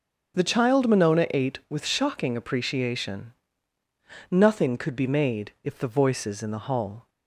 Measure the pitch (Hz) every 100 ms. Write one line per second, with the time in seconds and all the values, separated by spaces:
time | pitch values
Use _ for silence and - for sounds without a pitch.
0 | _ _ _ 185 175 226 240 269 247 208
1 | 165 160 165 139 131 - _ 151 - -
2 | 285 - 139 120 - 131 - 135 123 120
3 | - 98 117 _ _ _ _ _ _ _
4 | _ - - 180 208 214 147 120 - 123
5 | 127 143 139 110 104 _ 143 - 127 139
6 | 135 127 107 101 110 107 131 127 98 110
7 | _ _